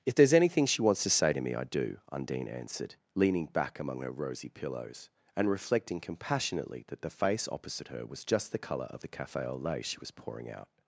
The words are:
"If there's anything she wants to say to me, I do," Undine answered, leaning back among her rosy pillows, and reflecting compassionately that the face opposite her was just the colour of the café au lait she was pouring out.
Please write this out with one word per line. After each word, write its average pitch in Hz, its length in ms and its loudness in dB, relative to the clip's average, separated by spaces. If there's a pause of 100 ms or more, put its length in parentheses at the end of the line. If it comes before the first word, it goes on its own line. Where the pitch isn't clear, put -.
"If 123 120 0
there's 139 180 10
anything 165 320 6
she - 160 0
wants 107 220 4
to - 80 0
say 78 200 6
to 69 100 0
me, 62 120 -2
I 60 100 -4
do," 60 360 -2 (120)
Undine 65 360 -4
answered, 60 480 -8 (180)
leaning 95 320 4
back 71 340 -2
among 65 220 -4
her 64 100 -6
rosy 65 380 -6
pillows, 60 600 -10 (260)
and 101 140 2
reflecting 98 500 0
compassionately - 880 -4
that - 140 -10
the 82 80 -6
face 101 420 0
opposite - 380 -8
her 58 160 -8
was 64 200 -12
just - 260 0
the 110 60 -4
colour 65 300 -4
of - 160 -12
the - 80 -10
café 67 360 -6
au 64 120 -4
lait 67 280 -4
she - 140 -8
was - 120 -14
pouring 58 380 -10
out. 50 200 -14 (200)